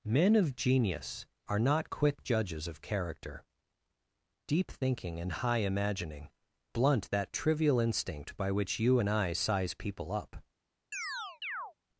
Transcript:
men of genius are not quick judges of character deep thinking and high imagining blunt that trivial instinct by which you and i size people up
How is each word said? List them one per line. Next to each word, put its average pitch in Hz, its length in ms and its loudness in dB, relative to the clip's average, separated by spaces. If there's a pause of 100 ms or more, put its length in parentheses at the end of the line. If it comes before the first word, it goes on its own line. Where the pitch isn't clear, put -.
men 160 300 4
of 170 200 4
genius 123 720 0 (180)
are 104 140 0
not 143 320 2
quick - 320 0
judges 87 440 0
of 82 140 -8
character 82 640 -6 (1000)
deep 170 240 0
thinking 92 500 -2
and 90 100 -2
high 120 280 0
imagining 98 720 -2 (420)
blunt 123 380 2
that 101 240 -2
trivial 151 440 2
instinct 90 600 -2
by 98 120 0
which 101 300 0
you 123 180 6
and 107 140 2
i 101 220 0
size 95 420 -2
people 85 380 -6
up - 320 -6 (1600)